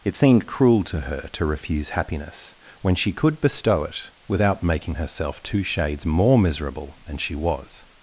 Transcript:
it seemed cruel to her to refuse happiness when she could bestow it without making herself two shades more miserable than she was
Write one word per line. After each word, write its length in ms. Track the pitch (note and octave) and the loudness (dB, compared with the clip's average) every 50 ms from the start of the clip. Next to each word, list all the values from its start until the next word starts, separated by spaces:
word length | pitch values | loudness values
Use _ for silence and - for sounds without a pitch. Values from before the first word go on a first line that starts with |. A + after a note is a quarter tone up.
| _ | _
it 140 | G2+ - | 0 2
seemed 320 | - D3 C3+ B2+ A2 - | 4 6 8 6 6 4
cruel 380 | - - - C3+ B2 A#2 G#2+ F2+ | 0 0 4 6 6 6 4 2
to 160 | - - E2 | 0 -4 -4
her 260 | C#2 C#2 C#2+ C#2+ - - - | -4 -4 -6 -8 -8 -10 -4
to 120 | - E2+ | -2 -2
refuse 460 | D2+ D2+ D2 - - D#2+ D2+ D2 - | -2 -2 -4 -4 -4 -4 -2 -2 -4
happiness 640 | - F2 E2 - D#2+ D2 D2 D2+ - - - - - - - - - - | -4 -4 -4 -4 -6 -8 -8 -10 -10 -10 -10 -10 -12 -16 -20 -20 -20 -4
when 140 | - F#2+ F2+ | 0 0 0
she 160 | - - G#2 | 2 0 -2
could 300 | F#2 - - D#3 D3+ - | -2 2 0 0 2 2
bestow 420 | - C3+ - - - A2+ G2+ D#2 D2+ | 0 0 0 2 2 2 2 2 0
it 280 | D#2 - - - - - _ - - | -4 -8 -10 -12 -12 -20 _ -6 -4
without 340 | G2 F2+ G#2 G2+ F#2+ - - | 0 2 2 2 2 2 0
making 320 | E2+ E2 D2 - - D2+ | 0 0 0 -2 -6 -4
herself 480 | E2 E2 D2 - - E2 C#2+ C#2 - - | -4 -4 -4 -4 -4 -4 -4 -6 -6 -8
two 200 | - - G2+ F#2+ | -4 -2 -2 -2
shades 420 | - - G2 D#2+ D2+ D2 C#2+ - | -2 -2 -2 -2 -2 -2 -2 -2
more 340 | D#2+ D#2 E2+ G2 B2 C3+ A#2+ | 0 2 4 4 6 6 6
miserable 600 | F#2+ E2+ D2 - D2 C#2+ C2 C#2+ C#2+ C#2 - - - | 4 2 0 -2 -6 -6 -6 -8 -12 -12 -16 -18 -14
than 120 | D2+ D2 | -12 -8
she 180 | C2+ - - D2+ | -8 -6 -6 -6
was 500 | C#2+ D#2 E2+ D2+ C2+ C2 - - - - - - _ | -2 -2 -2 -2 -4 -8 -14 -14 -14 -16 -18 -20 _